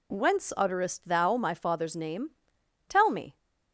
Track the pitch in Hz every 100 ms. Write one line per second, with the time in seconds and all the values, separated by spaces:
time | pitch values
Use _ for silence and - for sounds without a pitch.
0 | _ 196 320 403 - - 196 185 180 -
1 | 165 170 175 240 175 170 175 165 160 165
2 | 160 175 311 _ _ _ _ _ _ 392
3 | 427 196 - _ _ _ _